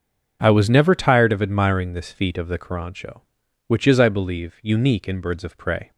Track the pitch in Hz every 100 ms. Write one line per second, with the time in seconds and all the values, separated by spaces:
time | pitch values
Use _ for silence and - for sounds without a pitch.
0 | _ _ _ _ 113 107 104 127 156 180
1 | - 123 113 104 101 101 98 92 90 87
2 | - - 95 85 85 87 - 90 87 90
3 | - - _ _ _ _ _ 113 139 127
4 | 117 101 92 87 85 _ 107 110 135 110
5 | - 95 87 85 82 _ - 85 -